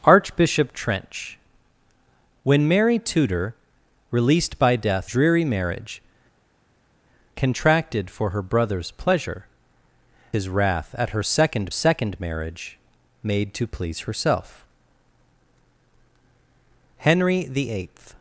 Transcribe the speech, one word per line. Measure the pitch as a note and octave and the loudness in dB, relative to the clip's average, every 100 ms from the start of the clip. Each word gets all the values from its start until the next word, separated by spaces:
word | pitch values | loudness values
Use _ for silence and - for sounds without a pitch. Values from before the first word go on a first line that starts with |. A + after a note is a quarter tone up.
Archbishop | - F#3+ - - E3+ - C3+ | 8 6 4 0 0 2 -2
Trench. | - - G2 - - - - _ _ _ _ _ _ _ _ _ _ | -4 -4 -4 -6 -16 -16 -20 _ _ _ _ _ _ _ _ _ _
When | C3+ C#3+ D3 | 2 4 4
Mary | F#3 A3+ A#3 | 4 4 2
Tudor, | A#3 E3 B2+ F2+ G2 - _ _ _ _ _ | 0 0 2 0 -4 -8 _ _ _ _ _
released | A#2+ A#2+ E3 - - | 0 4 2 0 0
by | B2 | 2
death | B2 G#2+ F#2+ | 2 0 -2
dreary | - B2 D#3 E3+ | -2 0 2 2
marriage, | D#3+ G2+ F2+ F2+ A2 - _ _ _ _ _ _ _ _ _ _ _ _ _ - | 0 -2 -2 -6 -10 -18 _ _ _ _ _ _ _ _ _ _ _ _ _ -2
contracted | C3 A#2+ D#3 D#3+ - A2 F#2 | -2 2 2 2 0 -6 -6
for | - G#2+ | -4 -4
her | G2+ | -4
brother's | F#2 A#2 A2+ A2 - | 0 0 0 -2 -6
pleasure, | - - F3+ - F2+ - _ _ _ _ _ _ _ _ | -6 0 0 -2 -12 -14 _ _ _ _ _ _ _ _
his | A2 F#2+ | -4 -2
wrath | F#2+ G2+ E2+ - A2+ | 0 2 0 -6 -6
at | A#2+ | -4
her | A2 | -2
second | G2 - D#3 A#2+ F#2 | -2 0 0 0 -6
second | - D#3+ D#3+ A2 F2+ | 0 0 0 -4 -4
marriage | E2+ D#2+ D#2+ E2 - - _ _ _ _ | -6 -4 -6 -10 -16 -20 _ _ _ _
made | G#2+ G2+ G2+ | -4 -2 -2
to | - A#2 | -4 -6
please | - F2 E2 | -4 -6 -6
herself, | - - D#3+ A2 - - _ _ _ _ _ _ _ _ _ _ _ _ _ _ _ _ _ _ _ _ _ _ _ _ | -8 -4 0 -2 -4 -20 _ _ _ _ _ _ _ _ _ _ _ _ _ _ _ _ _ _ _ _ _ _ _ _
Henry | D3+ F3 F3+ F#3 C3+ | 2 2 2 0 -2
the | C3 B2 | -4 -4
Eighth. | G#2 F#2 - - - | -6 -8 -16 -20 -20